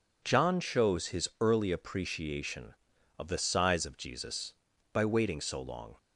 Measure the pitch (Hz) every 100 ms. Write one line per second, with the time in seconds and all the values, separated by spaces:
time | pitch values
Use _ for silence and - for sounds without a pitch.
0 | _ _ - 127 170 180 - 127 107 87
1 | - 90 - _ 113 113 101 82 - 98
2 | 90 - 76 73 73 - 58 - _ _
3 | _ - 80 85 - 92 90 87 78 65
4 | 67 62 - - - _ _ _ _ 110
5 | 107 113 107 78 - 69 65 60 57 57
6 | _